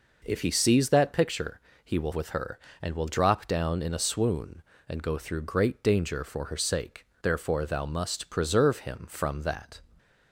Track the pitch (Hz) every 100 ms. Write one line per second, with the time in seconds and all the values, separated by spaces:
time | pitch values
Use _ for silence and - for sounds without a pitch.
0 | _ _ - - 87 - - 123 131 143
1 | 147 - 165 - 82 - _ _ _ 90
2 | 78 78 - - - - - - - 80
3 | 80 85 92 107 - 85 82 85 82 82
4 | - - 117 82 - 82 _ _ - 82
5 | 80 78 - 80 76 92 113 - 107 101
6 | 82 69 - 76 73 76 - 82 - -
7 | _ _ 90 80 - 80 73 73 76 80
8 | 90 - - - 80 104 147 123 - -
9 | - - 76 71 76 - - - - -
10 | _ _ _